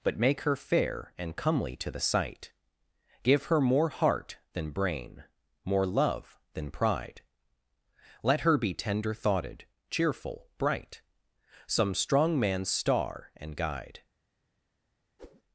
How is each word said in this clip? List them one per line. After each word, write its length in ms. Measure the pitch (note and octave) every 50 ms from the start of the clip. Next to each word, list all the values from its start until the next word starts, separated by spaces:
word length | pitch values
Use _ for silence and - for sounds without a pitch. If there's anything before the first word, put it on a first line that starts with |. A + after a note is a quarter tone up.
| _
But 160 | - E2 F2
make 220 | A2+ C3 C#3+ -
her 140 | - D3+ C#3
fair 580 | - - - E3+ D#3 G2 B1 A1 A1+ - - _
and 180 | - F2 E2 -
comely 400 | - - D3+ E3+ C3 F2 C2 B1+
to 140 | - - D#2
the 80 | C2 C#2+
sight, 520 | - - - G2+ E2 A#1+ - _ - - _ _ _ _ _ _ _ _ _ _ _ _ _ _ -
Give 220 | B2 C3+ C#3+ -
her 160 | - E3 D#3
more 280 | C3+ B2 B2+ C#3 D#3+ D#3
heart 480 | - - E3 C#3 D#2+ A#1+ - - - _ _ _ _
than 180 | F2 D#2+ D2+
brain, 540 | C#2+ F#2+ G2 F#2 D#2+ C2+ A#1+ G#1+ G1+ - - _ _ _ _ _ _ _ _
more 220 | F#2+ G2 F#2+ F#2+
love 540 | F#2 F#2 B2 D3+ C3 C2+ A1+ - - - _ _ _ _
than 160 | - D2+ D2
pride. 500 | - - A#2 A2 F#2 C2 A#1 - - - _ _ _ _ _ _ _ _ _ _ _ _ _ _ _ _ - - - - -
Let 180 | A#2+ C#3+ D#3
her 160 | - E3 D#3
be 160 | B2+ A2+ G2 E2+
tender 400 | - - A2+ G2+ G#2+ G2+ G#2+ A2
thoughted, 520 | - - G#2+ G2 F#2 D2+ B1 A1 - - _ _ _ _ _
cheerful, 580 | - - E3 D#3+ - - - - - - - _ _
bright, 440 | _ C3+ C#3+ C#3+ - - _ - - _ _ _ _ _ _ _ _ _ _ - - -
Some 260 | - - - G#2 G2+ F#2
strong 460 | - - - C#3 C#3 D#3 E3 E3 C#3
man's 300 | A2 G2 F#2+ F#2 F#2+ -
star 640 | - - - C#3+ C3 A2 C#2 G1+ G1+ - - - _
and 200 | - D2+ D#2 D2+
guide. 440 | - E2 D#2 C#2+ C2 G1+ - - - _ _ _ _ _ _ _ _ _ _ _ _ _ _ _ _ _ _ _ _ _ _ _ _ - - _ _ _ _